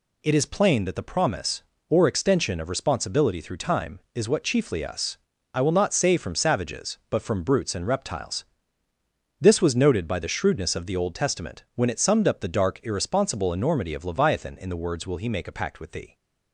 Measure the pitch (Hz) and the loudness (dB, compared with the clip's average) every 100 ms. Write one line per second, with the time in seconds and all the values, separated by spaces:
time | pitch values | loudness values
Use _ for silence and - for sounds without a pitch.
0 | _ _ 151 147 - - 202 127 92 90 | _ _ 0 2 0 2 4 4 0 -4
1 | - - 170 78 - - _ _ _ 160 | -4 0 0 0 -6 -8 _ _ _ 4
2 | 151 - - 190 - 85 80 92 - 123 | 4 2 2 2 2 -4 -4 -2 0 0
3 | 104 113 135 87 - 87 - 147 85 90 | 0 2 2 0 -8 -8 -2 -2 -2 -12
4 | _ - 110 147 - 233 - 82 71 - | _ -6 -2 -2 0 -2 -2 -6 -6 -6
5 | - - _ _ _ 127 143 175 202 - | -8 -8 _ _ _ 0 2 2 2 2
6 | 180 175 - 82 165 127 90 - - - | 2 2 0 -2 0 0 -2 -8 -12 -14
7 | _ 113 - 101 85 131 - 92 90 139 | _ -4 -2 -2 2 2 0 -6 -4 -4
8 | - 76 55 - - _ _ _ _ _ | -4 -10 -8 -10 -12 _ _ _ _ _
9 | _ _ _ _ 160 - 165 123 143 110 | _ _ _ _ 6 6 2 6 4 4
10 | 82 90 82 - 196 139 87 92 87 90 | 0 -4 -2 0 0 0 -2 -4 -4 -2
11 | 90 - 143 - 85 - _ - 120 113 | -2 -2 -4 -4 -10 -12 _ -2 0 2
12 | - 220 175 - 98 101 95 - 117 98 | 2 4 4 0 -2 0 0 -2 -4 -4
13 | - 185 202 107 92 87 135 156 85 71 | 0 0 0 0 0 0 0 0 -2 -6
14 | 90 85 151 120 - 71 95 85 85 85 | -6 0 2 0 -6 -10 -8 -4 -4 -4
15 | 92 87 117 98 - - 82 - 80 85 | -6 -6 -4 -4 -6 -6 -8 -8 -12 -12
16 | - _ _ _ _ | -14 _ _ _ _